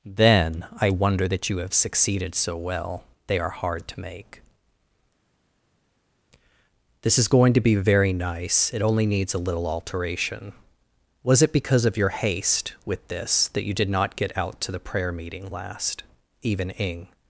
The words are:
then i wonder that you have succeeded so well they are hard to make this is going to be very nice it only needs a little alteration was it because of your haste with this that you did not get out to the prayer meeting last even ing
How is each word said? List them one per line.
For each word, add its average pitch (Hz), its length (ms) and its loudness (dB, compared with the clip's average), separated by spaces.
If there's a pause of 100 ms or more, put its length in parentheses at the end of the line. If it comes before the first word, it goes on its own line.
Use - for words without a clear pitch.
then 95 600 4 (140)
i 107 100 4
wonder 95 380 2
that 92 200 -2
you 95 120 -4
have 90 160 -6
succeeded 92 580 0
so 85 240 -2
well 87 480 -6 (220)
they 98 100 0
are 85 140 -2
hard 85 380 -6
to - 100 -12
make 90 420 -14 (2500)
this 120 160 4
is 117 80 4
going 123 280 6
to 117 60 6
be 110 140 4
very 98 380 4
nice 87 600 -2
it 107 80 -4
only 110 240 2
needs 98 300 0
a 87 100 -2
little 85 220 -2
alteration 90 840 -6 (720)
was 127 180 6
it 151 100 2
because 131 320 2
of 107 120 0
your 98 140 2
haste - 640 -2 (100)
with - 240 -6
this - 400 -2
that 101 160 -4
you 101 100 -4
did 98 140 0
not 95 260 0
get 101 240 -4
out 90 240 -4
to - 120 -6
the 92 80 -6
prayer 90 300 -4
meeting 87 380 -10
last 95 560 -8 (380)
even 95 300 -2
ing 87 360 -6 (220)